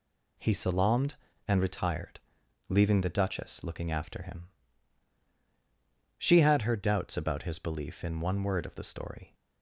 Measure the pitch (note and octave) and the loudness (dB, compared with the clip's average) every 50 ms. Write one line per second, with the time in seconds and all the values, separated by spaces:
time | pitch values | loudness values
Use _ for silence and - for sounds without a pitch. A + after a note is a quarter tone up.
0 | _ _ _ _ _ _ _ _ - A2+ G2+ - - F#2+ F2+ F#2 F#2+ G#2 A#2 B2+ | _ _ _ _ _ _ _ _ 0 0 2 2 2 0 2 2 4 4 4 2
1 | C3+ C#3+ - _ _ _ _ _ _ - G2+ F#2+ F#2 F#2 - - - F2 D#2+ D#2+ | 0 -2 -4 _ _ _ _ _ _ 2 2 2 2 2 0 -2 -2 -2 -2 -2
2 | D#2+ - _ - _ _ _ _ _ _ _ _ _ - F#2 G2+ G#2 G2 G#2 G2 | -6 -10 _ -20 _ _ _ _ _ _ _ _ _ 0 4 4 6 6 4 2
3 | F2+ F2+ - G#2 F#2+ F#2+ - - - - - - - E2 - - E2+ E2 D#2+ D#2 | 2 0 0 0 0 0 -2 -8 -6 -6 -6 -4 -4 -6 -6 -4 -4 -2 -2 -4
4 | D#2+ - - - F2 E2+ D#2+ E2+ F2 F2+ _ _ _ _ _ _ _ _ _ _ | -4 -6 -10 -10 -10 -10 -10 -12 -14 -16 _ _ _ _ _ _ _ _ _ _
5 | _ _ _ _ _ _ _ _ _ _ _ _ _ _ _ _ _ _ _ _ | _ _ _ _ _ _ _ _ _ _ _ _ _ _ _ _ _ _ _ _
6 | _ _ _ _ - - F3 E3+ D3 D3+ D3+ C3 G#2+ A#2 A#2 G#2 - G2+ G#2 G2 | _ _ _ _ 2 6 6 6 8 6 4 4 2 -2 -2 0 0 0 0 0
7 | - - - - D#2 D#2+ C#2+ C#2+ - E2 D#2 - - E2 D#2+ D2+ D2 - - - | 0 -2 -4 -2 -2 -2 -4 -2 -4 -6 -6 -4 -4 -4 -4 -4 -6 -8 -8 -8
8 | - E2+ E2 D#2+ E2 F2+ F#2+ G2 G2 G2 F#2+ F2+ D#2+ - - - - - - - | -6 -4 -4 -2 -2 0 -2 0 -2 -2 -2 -2 -4 -6 -8 -8 -8 -8 -6 -8
9 | - - - - - - _ _ _ _ _ _ | -8 -8 -10 -12 -14 -18 _ _ _ _ _ _